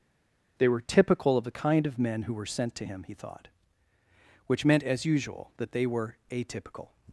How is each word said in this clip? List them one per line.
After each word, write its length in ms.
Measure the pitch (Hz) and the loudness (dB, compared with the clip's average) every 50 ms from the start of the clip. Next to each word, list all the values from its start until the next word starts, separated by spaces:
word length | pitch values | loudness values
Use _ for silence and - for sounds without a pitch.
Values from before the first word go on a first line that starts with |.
| _ _ _ _ _ _ _ _ _ _ _ | _ _ _ _ _ _ _ _ _ _ _
They 100 | _ 131 | _ 2
were 140 | 123 123 117 | 2 2 0
typical 560 | - - - 196 190 - 139 - - 143 131 | -4 4 4 4 6 6 2 2 4 2 2
of 60 | 123 113 | 2 0
the 80 | 123 | -2
kind 340 | _ - - 151 160 156 151 | _ -2 0 2 2 4 2
of 140 | 151 120 120 | 0 0 0
men 240 | 120 117 110 110 107 | 0 0 0 -4 -4
who 100 | 110 117 | -4 -6
were 120 | 104 104 | -6 -8
sent 280 | - - - 123 117 _ | -8 -4 -4 -4 -4 _
to 100 | - 113 | -8 -10
him, 220 | 101 98 92 87 | -10 -10 -12 -12
he 100 | - 104 | -14 -14
thought. 340 | - - - - - - - _ _ _ _ _ _ _ _ _ _ _ _ _ _ _ - _ _ _ | -14 -14 -14 -14 -16 -20 -20 _ _ _ _ _ _ _ _ _ _ _ _ _ _ _ -20 _ _ _
Which 200 | - 131 - - | -2 -2 2 4
meant, 180 | 147 151 151 139 | 4 4 4 2
as 220 | 131 131 120 - | -2 -4 -2 0
usual, 460 | 160 156 143 117 113 95 87 92 - _ | 0 0 0 -2 -6 -12 -14 -16 -18 _
that 140 | - 120 110 | -8 -8 -6
they 140 | - 120 127 | -2 -2 -2
were 320 | 123 120 117 110 113 - _ _ _ | 0 -2 -4 -4 -6 -10 _ _ _
atypical. 640 | 123 123 117 - - 101 - - - - - _ _ _ _ - | -8 -8 -8 -6 -10 -12 -12 -12 -16 -16 -16 _ _ _ _ -20